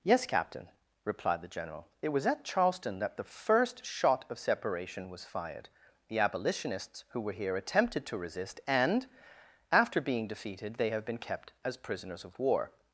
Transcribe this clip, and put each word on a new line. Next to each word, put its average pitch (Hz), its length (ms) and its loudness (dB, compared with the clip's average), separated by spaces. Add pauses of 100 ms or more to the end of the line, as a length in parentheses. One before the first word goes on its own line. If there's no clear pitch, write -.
"Yes, 247 220 6
Captain," - 440 -2 (360)
replied 87 360 0
the 87 60 -10
General, 82 400 -8 (140)
"it 156 80 0
was 143 160 0
at 294 180 2
Charleston 180 560 0
that 101 180 -2
the 101 60 -6
first - 640 2
shot - 440 2
of 117 100 -8
separation 92 720 -2
was 90 160 -12
fired. 82 440 -8 (380)
The 110 100 -4
Abolitionists 104 920 -2
who 123 120 -4
were 104 100 -2
here 95 240 -2
attempted 185 520 0
to 117 100 -4
resist, 90 500 -6
and, 139 400 4 (640)
after 175 280 4
being 120 260 -2
defeated, 104 500 -8
they 110 140 2
have 110 140 -2
been 117 140 -4
kept - 340 -8 (120)
as 131 120 -4
prisoners 92 480 -8
of 92 160 -16
war." 120 320 2 (220)